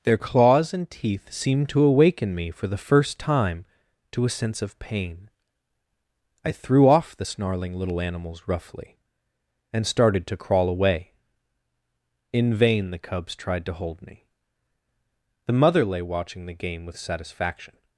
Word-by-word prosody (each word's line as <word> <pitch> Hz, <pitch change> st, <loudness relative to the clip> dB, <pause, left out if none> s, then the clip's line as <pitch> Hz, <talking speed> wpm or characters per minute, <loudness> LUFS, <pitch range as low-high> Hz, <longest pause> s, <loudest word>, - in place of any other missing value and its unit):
Their 115 Hz, -1 st, +4 dB
claws 130 Hz, -, +5 dB
and 180 Hz, -3 st, -5 dB
teeth 100 Hz, -3 st, -6 dB
seemed 140 Hz, +1 st, -1 dB
to 145 Hz, 0 st, +3 dB
awaken 145 Hz, -, +5 dB
me 85 Hz, -1 st, -6 dB
for 95 Hz, +6 st, -8 dB
the 100 Hz, +1 st, -5 dB
first 145 Hz, +7 st, +2 dB
time 100 Hz, -, -1 dB, 0.5 s
to 120 Hz, -, -1 dB
a -, -, +1 dB
sense 110 Hz, -2 st, -4 dB
of 105 Hz, 0 st, -9 dB
pain. 95 Hz, -3 st, -8 dB, 1.1 s
I -, -, -2 dB
threw 135 Hz, +1 st, +5 dB
off 155 Hz, +4 st, +5 dB
the 100 Hz, -, -8 dB
snarling 95 Hz, -2 st, -5 dB
little 90 Hz, -1 st, -4 dB
animals 85 Hz, -1 st, -8 dB
roughly, 90 Hz, -2 st, -8 dB, 0.8 s
and 110 Hz, 0 st, -2 dB
started 100 Hz, -5 st, +3 dB
to -, -, -5 dB
crawl 90 Hz, -2 st, +1 dB
away. 90 Hz, -1 st, 0 dB, 1.2 s
In 120 Hz, -1 st, +2 dB
vain 105 Hz, -4 st, +2 dB
the 90 Hz, -, -8 dB
cubs 90 Hz, +1 st, -8 dB
tried 90 Hz, -2 st, -6 dB
to 95 Hz, -, -5 dB
hold 85 Hz, -1 st, -9 dB
me. -, -, -22 dB, 1.2 s
The -, -, -1 dB
mother 155 Hz, +6 st, +5 dB
lay 90 Hz, -4 st, -4 dB
watching 85 Hz, +1 st, -7 dB
the 90 Hz, -, -11 dB
game 85 Hz, -1 st, -9 dB
with 85 Hz, -, -14 dB
satisfaction. -, -, -7 dB
100 Hz, 155 wpm, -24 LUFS, 90-125 Hz, 1.2 s, claws